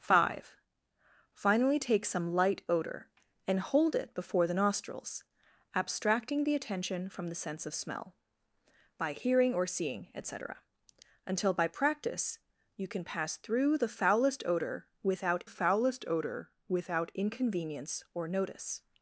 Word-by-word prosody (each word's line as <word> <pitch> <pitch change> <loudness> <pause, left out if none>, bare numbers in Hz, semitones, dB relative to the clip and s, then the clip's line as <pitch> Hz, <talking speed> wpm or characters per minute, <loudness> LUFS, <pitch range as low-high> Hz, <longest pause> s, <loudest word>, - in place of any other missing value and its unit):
Five, - - +4 0.7
Finally 245 +8 +4
take 225 -7 +2
some 170 -2 -1
light 185 +2 +3
odor, 170 -1 -1 0.3
and 190 0 +2
hold 290 +10 +4
it - - -2
before 180 -1 +2
the 175 - -2
nostrils, 200 +1 -1 0.5
abstracting 235 +7 +2
the 295 0 +2
attention 190 -8 -3
from 190 -2 -7
the 170 - -6
sense 155 -1 -5
of 155 - -5
smell, - - -6 0.8
by - - -2
hearing 255 0 +4
or 180 0 +1
seeing, 180 - -3
et - - -9
cetera, - - -7 0.7
until 190 +1 +2
by 170 -2 +3
practice 295 - 0 0.4
you 195 - -5
can 200 -4 -5
pass 160 -2 -3
through 270 +7 +2
the 240 - +1
foulest 225 +8 +3
odor 175 -1 -1 0.2
without 185 -2 +1
foulest 245 +6 +2
odor 160 -2 -3 0.2
without 175 -2 -1
inconvenience 195 - -2
or 170 -1 -3
notice. 190 +3 -3
195 Hz, 135 wpm, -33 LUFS, 175-245 Hz, 0.8 s, Five